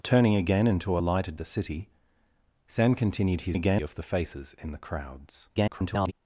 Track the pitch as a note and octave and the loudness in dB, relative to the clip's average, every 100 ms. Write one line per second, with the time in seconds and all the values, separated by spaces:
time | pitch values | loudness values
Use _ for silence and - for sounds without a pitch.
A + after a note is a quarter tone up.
0 | - B2+ A#2 G#2 F2 G2 A#2 F2+ G2 F2 | 4 4 6 4 4 4 4 2 0 0
1 | F2 F#2 F#2 D#2+ D#2+ - F#2+ D#2+ G2+ _ | 2 0 -2 -8 -6 -4 -4 -8 -10 _
2 | _ _ _ _ _ _ _ - A#2 B2+ | _ _ _ _ _ _ _ 2 2 4
3 | G#2+ - F#2+ F2 - E2+ F#2+ G2 D2+ - | 0 2 0 0 -2 0 2 2 -2 -10
4 | - F#2 E2 C#2 C#2 - D#2+ D2 - D#2 | -4 -2 -2 -6 -12 -12 -10 -10 -8 -8
5 | C#2 C#2 C#2+ - - - G#2 - F#2+ G2+ | -8 -14 -14 -14 -8 -2 -2 -2 -4 0
6 | F#2 - | -2 -4